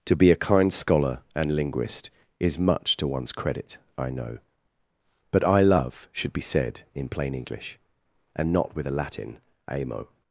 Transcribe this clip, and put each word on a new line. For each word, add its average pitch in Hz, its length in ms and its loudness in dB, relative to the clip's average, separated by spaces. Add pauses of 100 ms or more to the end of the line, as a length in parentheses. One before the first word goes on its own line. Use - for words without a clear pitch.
To 90 100 4
be 90 160 8
a 82 40 8
kind 95 380 2
scholar 71 460 2 (160)
and 76 200 -2
linguist 69 540 -4 (300)
Is 82 180 0
much 87 400 0
to 76 100 -4
one's 67 240 -6
credit, - 460 -8 (200)
I 65 120 -4
know, 58 300 -8 (920)
But - 120 2
"I 98 180 6
love" 87 500 2
should - 220 -6
be - 80 -4
said - 400 -2 (120)
in 67 160 -8
plain 69 260 -6
English, - 460 -10 (560)
And 82 160 0
not 87 240 0
with 71 120 -4
a 67 40 -4
Latin 69 480 -6 (280)
"amo." 64 420 -6 (220)